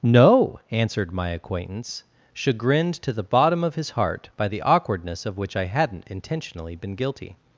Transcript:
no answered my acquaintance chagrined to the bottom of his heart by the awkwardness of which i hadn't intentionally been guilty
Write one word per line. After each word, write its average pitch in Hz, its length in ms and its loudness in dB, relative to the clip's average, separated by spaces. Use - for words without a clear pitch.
no 127 560 8
answered 110 400 -2
my 90 180 -4
acquaintance 92 720 -8
chagrined 139 680 0
to - 100 -6
the 107 120 -6
bottom 160 400 2
of 165 120 -4
his 156 160 -6
heart 92 460 -2
by 107 100 -2
the 101 140 -4
awkwardness 95 640 0
of 98 120 -6
which 98 200 -6
i 95 80 -2
hadn't 107 420 -4
intentionally 95 680 -10
been 98 200 -10
guilty 95 440 -8